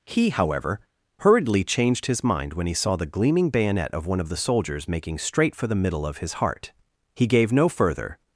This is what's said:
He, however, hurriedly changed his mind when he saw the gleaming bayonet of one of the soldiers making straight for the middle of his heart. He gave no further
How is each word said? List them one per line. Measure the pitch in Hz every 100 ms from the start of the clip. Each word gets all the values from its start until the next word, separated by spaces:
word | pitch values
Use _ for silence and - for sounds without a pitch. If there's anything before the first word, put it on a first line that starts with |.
He, | - 233 233
however, | 127 82 71 69 101 _ _ _ _
hurriedly | 202 233 127 98
changed | 92 - 120 123 -
his | 113
mind | 120 82 71
when | 80 87
he |
saw | 82 104
the | 92
gleaming | 80 92 123 175 175
bayonet | 127 107 98 76
of | 82 85
one | 92
of | 80
the | 87
soldiers | - 120 85 73 78
making | 85 82 80
straight | - - 156
for | - 113
the |
middle | 104 92 80
of | 76 73
his | 82
heart. | - 101 - - _ _ _ _
He | - 120
gave | 120 113
no | 131 165
further | - 92 71 50 - _